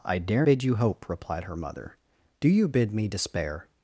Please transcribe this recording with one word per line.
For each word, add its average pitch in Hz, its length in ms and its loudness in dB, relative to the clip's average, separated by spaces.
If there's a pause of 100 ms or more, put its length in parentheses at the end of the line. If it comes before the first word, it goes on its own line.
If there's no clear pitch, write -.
"I 90 160 -2
dare 107 260 0
bid 135 200 4
you 127 120 2
hope," 107 320 0
replied 87 360 -6
her 85 120 -10
mother. 73 400 -10 (440)
"Do 139 80 4
you 196 200 4
bid 120 260 2
me 107 140 -2
despair?" 82 600 -4 (160)